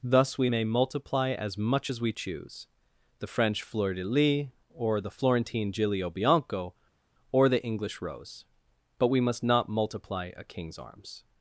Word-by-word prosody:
Thus 130 +2 +4
we 125 -2 +3
may 115 -2 +1
multiply 130 +3 0
as 105 -5 -5
much 130 +6 0
as 125 -3 -5
we 115 -1 +1
choose - - -9 0.5
the - - -6
French 105 -4 0
fleur 100 -4 -2
de 90 0 -6
lis, 145 +6 +3 0.2
or 110 -3 -1
the 105 0 -8
Florentine 115 -4 0
giglio 100 -3 -1
bianco, 100 - +1 0.6
or 135 +1 +7
the 125 -2 +2
English 110 -3 -5
rose; - - -10 0.6
but 125 - +5
we 130 +1 +3
must 120 -1 0
not 120 -1 +3
multiply 105 -4 -4
a - - -14
King's 80 -3 -12
arms. - - -15
115 Hz, 165 wpm, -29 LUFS, 105-130 Hz, 0.6 s, or